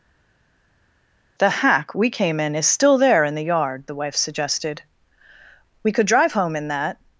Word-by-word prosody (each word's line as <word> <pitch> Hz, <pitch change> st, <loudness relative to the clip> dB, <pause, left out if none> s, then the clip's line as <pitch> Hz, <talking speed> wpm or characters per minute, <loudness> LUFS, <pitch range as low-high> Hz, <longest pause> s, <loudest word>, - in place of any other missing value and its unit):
"The 200 Hz, +5 st, +2 dB
hack 270 Hz, -, +2 dB
we 220 Hz, +5 st, +1 dB
came 170 Hz, -9 st, -2 dB
in 150 Hz, 0 st, -3 dB
is 155 Hz, 0 st, 0 dB
still 280 Hz, -1 st, +5 dB
there 255 Hz, -, +4 dB
in 150 Hz, 0 st, -3 dB
the 155 Hz, -, -6 dB
yard," 150 Hz, -6 st, -3 dB
the 150 Hz, -, -10 dB
wife 145 Hz, -1 st, -7 dB
suggested. 150 Hz, 0 st, -3 dB, 1.0 s
"We 215 Hz, -, +1 dB
could 220 Hz, +1 st, +1 dB
drive 295 Hz, +10 st, +3 dB
home 175 Hz, -6 st, -2 dB
in 150 Hz, 0 st, -6 dB
that. 145 Hz, -1 st, -4 dB
155 Hz, 165 wpm, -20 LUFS, 150-215 Hz, 1.0 s, still